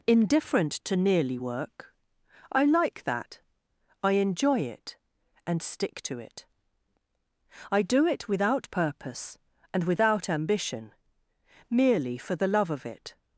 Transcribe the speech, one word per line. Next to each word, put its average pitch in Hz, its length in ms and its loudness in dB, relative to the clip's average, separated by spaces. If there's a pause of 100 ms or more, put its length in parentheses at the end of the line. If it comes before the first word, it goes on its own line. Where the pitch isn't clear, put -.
Indifferent 233 640 4 (140)
to 190 120 0
nearly 175 400 2
work. 123 580 -8 (600)
I 269 100 2
like 311 400 2
that; - 380 -6 (600)
I 196 120 2
enjoy 202 480 2
it, - 340 -10 (500)
and 170 160 -2
stick - 420 -8
to 123 160 -8
it. - 260 -18 (1200)
I 202 140 2
do 262 240 2
it 302 220 -4
without 208 420 0
purpose - 680 -6 (360)
and 180 100 0
without 208 460 2
ambition; 156 640 -4 (760)
merely 220 480 2
for 175 200 -6
the 190 100 0
love 196 240 2
of 139 140 -6
it. - 300 -14 (220)